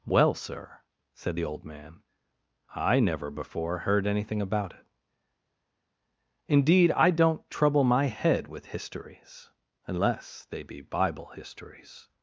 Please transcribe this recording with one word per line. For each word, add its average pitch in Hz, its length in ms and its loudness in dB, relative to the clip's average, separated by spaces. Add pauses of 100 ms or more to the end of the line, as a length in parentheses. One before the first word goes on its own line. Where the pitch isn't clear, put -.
"Well, 143 280 4
sir," - 480 -12 (320)
said - 240 -6
the 82 80 -2
old 76 220 -6
man, 78 380 -16 (640)
"I 90 300 0
never 78 300 0
before 82 500 -4
heard 101 280 0
anything 104 340 -2
about 101 320 -4
it, - 120 -20 (1600)
indeed 160 440 6
I 156 180 4
don't 165 400 2
trouble 147 340 2
my 127 220 4
head 113 420 0
with 73 180 -12
histories, - 840 -12 (360)
unless 92 600 -2
they 78 160 -10
be 73 180 -14
Bible 78 560 -4
histories." - 720 -18 (160)